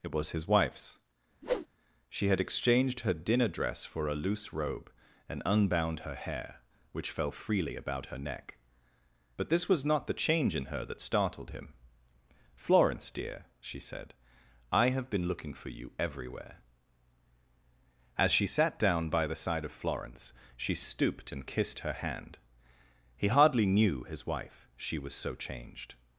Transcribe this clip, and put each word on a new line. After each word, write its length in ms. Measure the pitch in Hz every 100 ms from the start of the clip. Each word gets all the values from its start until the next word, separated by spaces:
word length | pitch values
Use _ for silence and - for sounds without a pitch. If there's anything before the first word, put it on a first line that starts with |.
It 100 | 85
was 180 | 76 78
his 160 | 80 82
wife's. 520 | 104 76 - - - _ _ _ _ - - - _ _ _ _
She 200 | - 98
had 120 | 92
exchanged 600 | 92 - - 120 131 -
her 140 | 113
dinner 340 | 82 85 123 113
dress 360 | 78 64 -
for 240 | - 82 76
a 60 |
loose 380 | 73 87 104 -
robe, 400 | 78 73 62 - _ - _ -
and 140 | 76
unbound 560 | - 107 98 87 82 78
her 140 | 78
hair, 460 | 69 - 69 60 - _ _ _
which 180 | 82 -
fell 220 | - 73
freely 440 | - - 104 73 64
about 300 | 69 67 62
her 120 | 67
neck. 400 | 71 53 - - _ _ _ _ _ _ _ -
But 140 | -
this 180 | 170 -
was 160 | 165
not 220 | 143 151 -
the 80 |
change 400 | - - 165 127
in 120 | 78 65
her 200 | 71 58
that 140 | -
startled 500 | - 104 95 - 62
him. 240 | - - - - _ _ _ _ - -
"Florence, 560 | - - 180 101 60 -
dear," 360 | - 57 50 - _
she 200 | - -
said, 340 | - 50 - - _ - - - _
"I 180 | 95 123
have 200 | 131 127
been 160 | 98 87
looking 260 | 87 76
for 180 | 67 67
you 220 | 58 60 -
everywhere." 640 | 82 69 62 60 - - _ _ _ _ _ _ _ _ _ _ _ _ _ _ _ -
As 160 | 95
she 140 | -
sat 340 | - - 160 -
down 300 | 101 85 82
by 180 | 82 78
the 80 |
side 300 | 78 - 82
of 80 | 76
Florence, 640 | - 87 64 53 - - - - -
she 160 | -
stooped 580 | - - - 131 - -
and 140 | 69 67
kissed 340 | - 104 -
her 120 | 76
hand. 460 | - 82 55 - - _ _ - - _ _ _ -
He 120 | 101
hardly 360 | 123 151 127
knew 400 | 101 98 107 67
his 220 | - 80 -
wife. 420 | 73 50 - - -
She 220 | - 78
was 160 | 69
so 200 | - 76
changed. 600 | 64 - 65 57 50 - - _